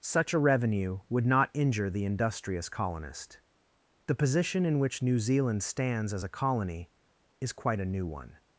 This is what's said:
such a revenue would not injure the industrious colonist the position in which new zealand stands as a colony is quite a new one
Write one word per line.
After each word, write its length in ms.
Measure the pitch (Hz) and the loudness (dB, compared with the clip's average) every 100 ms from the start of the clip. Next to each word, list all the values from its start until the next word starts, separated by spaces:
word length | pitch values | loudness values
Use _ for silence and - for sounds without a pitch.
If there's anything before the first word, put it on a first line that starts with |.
such 300 | - 165 165 | 0 0 2
a 60 | 165 | 4
revenue 600 | 143 131 120 104 95 95 _ | 4 4 4 0 -2 -4 _
would 180 | 123 120 | 0 4
not 240 | 131 - | 4 4
injure 360 | 143 143 107 98 | 2 2 2 0
the 160 | 98 | -2
industrious 640 | 101 101 113 - - 90 82 | -2 0 0 -2 -4 -4 -4
colonist 720 | - 95 82 76 69 - - _ _ _ _ _ _ - | -4 -4 -4 -10 -12 -16 -20 _ _ _ _ _ _ -4
the 80 | |
position 500 | 135 143 151 175 185 | 0 2 2 0 0
in 140 | 175 147 | 2 2
which 240 | 135 - | 0 0
new 160 | 123 123 | 0 2
zealand 420 | 107 135 127 107 | 2 2 2 0
stands 500 | - - 127 117 107 | -2 -4 -2 -2 -2
as 140 | 101 | -4
a 60 | 92 | -6
colony 600 | - 135 123 92 82 85 _ _ _ _ _ | -2 0 0 -2 -6 -12 _ _ _ _ _
is 100 | 127 | -10
quite 300 | - 127 107 | -4 -4 -2
a 40 | 92 | -2
new 220 | 95 90 | -2 -4
one 300 | 73 60 71 _ | -6 -14 -20 _